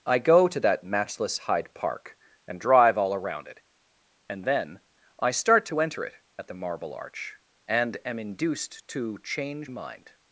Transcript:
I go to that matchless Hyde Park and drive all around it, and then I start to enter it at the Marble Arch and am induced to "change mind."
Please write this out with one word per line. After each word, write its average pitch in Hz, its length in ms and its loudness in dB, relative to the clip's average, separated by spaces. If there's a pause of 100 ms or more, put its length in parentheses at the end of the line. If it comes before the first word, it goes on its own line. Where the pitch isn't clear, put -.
I 127 120 2
go 165 300 6
to 175 120 -2
that 104 240 2
matchless 101 560 -2
Hyde 85 340 -2
Park - 440 -6 (300)
and 92 120 -10
drive 117 380 8
all 98 160 2
around 87 340 -6
it, - 140 -20 (640)
and 98 180 -8
then 101 340 -2 (400)
I 127 120 0
start 220 360 4
to 151 120 -2
enter 156 240 -2
it - 100 -8 (260)
at - 80 -12
the 95 80 -12
Marble 85 380 -6
Arch - 420 -12 (320)
and 117 360 -2
am 120 140 -6
induced 113 720 -6
to 113 340 -6
"change 143 460 -8
mind." 82 440 -14 (200)